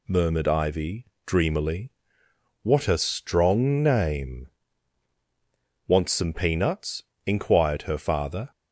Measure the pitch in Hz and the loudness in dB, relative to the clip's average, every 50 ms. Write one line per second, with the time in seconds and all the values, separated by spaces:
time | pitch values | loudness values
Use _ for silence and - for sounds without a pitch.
0 | _ - 95 90 85 82 80 80 76 76 78 78 78 78 73 78 78 80 98 120 | _ 0 0 2 2 2 0 0 2 2 0 2 0 -2 -2 -4 -6 -6 -8 -10
1 | - _ _ _ _ - - 90 82 80 78 76 76 78 82 92 113 139 _ _ | -14 _ _ _ _ 0 2 2 2 2 0 0 -2 -2 -4 -4 -8 -12 _ _
2 | _ _ _ _ _ _ _ _ _ _ _ _ _ 104 135 143 - 107 87 76 | _ _ _ _ _ _ _ _ _ _ _ _ _ 2 2 2 2 0 0 0
3 | - - - - _ - - 87 87 90 98 113 127 139 143 143 151 151 131 113 | 0 -4 -6 -8 _ 0 2 4 4 4 4 2 2 0 0 2 2 2 2 2
4 | 90 78 76 71 67 64 64 62 64 - _ _ _ _ _ _ _ _ _ _ | 2 0 -2 -4 -6 -8 -10 -12 -14 -18 _ _ _ _ _ _ _ _ _ _
5 | _ _ _ _ _ _ _ _ _ _ _ _ _ _ _ _ _ - 90 95 | _ _ _ _ _ _ _ _ _ _ _ _ _ _ _ _ _ 2 4 4
6 | 87 - - - 92 85 80 - 98 82 82 82 92 139 190 _ - - - - | 4 2 -2 -2 -2 -4 -2 -2 -2 -2 0 0 0 -2 -2 _ -8 -10 -10 -12
7 | _ _ _ _ _ 98 104 98 - - 104 87 80 76 73 71 - - 78 73 | _ _ _ _ _ -4 -4 -4 2 4 4 4 4 2 -2 -4 -4 -6 -6 -4
8 | - - 80 73 73 71 80 92 120 - _ _ _ _ | -2 -2 -2 -2 -4 -6 -8 -10 -10 -12 _ _ _ _